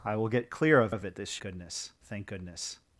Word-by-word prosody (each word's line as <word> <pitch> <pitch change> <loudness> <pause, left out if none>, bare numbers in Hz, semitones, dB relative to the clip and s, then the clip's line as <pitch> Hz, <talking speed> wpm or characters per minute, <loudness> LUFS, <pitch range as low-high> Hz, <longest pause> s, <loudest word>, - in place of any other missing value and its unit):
I 105 - -1
will 110 +1 0
get 120 0 0
clear 155 -2 +7
of 115 -2 +3
of 110 -3 -5
it 95 -2 -8
this 100 0 -6
goodness, 90 -4 -8
thank 100 -2 -9
goodness. 90 -3 -8
100 Hz, 220 wpm, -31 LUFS, 90-110 Hz, -, clear